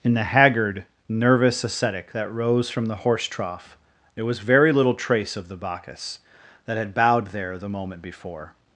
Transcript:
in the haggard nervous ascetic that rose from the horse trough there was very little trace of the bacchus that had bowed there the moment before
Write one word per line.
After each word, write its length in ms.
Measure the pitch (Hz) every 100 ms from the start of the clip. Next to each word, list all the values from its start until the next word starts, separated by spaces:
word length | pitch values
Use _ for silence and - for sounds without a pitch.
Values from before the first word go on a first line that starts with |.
in 120 | 123
the 80 | 117
haggard 600 | 104 127 139 117 107 95 - _ -
nervous 560 | 110 120 127 123 117
ascetic 480 | 113 - 120 95 -
that 200 | 113 101
rose 360 | 113 117 120 117
from 180 | - 113
the 80 |
horse 300 | 107 123 113
trough 520 | - - 92 90 - - _ _ _
there 100 | -
was 140 | 113 117
very 320 | 101 131 156
little 220 | 139 127
trace 440 | 120 - 117 101 107
of 100 | 87
the 80 |
bacchus 640 | 92 95 87 - - - - _ _ - _
that 120 | - 110
had 160 | 104
bowed 380 | 98 117 120 101
there 260 | 101 92 92
the 120 | 101
moment 320 | 101 95 87
before 520 | 90 - 92 80 78 _ _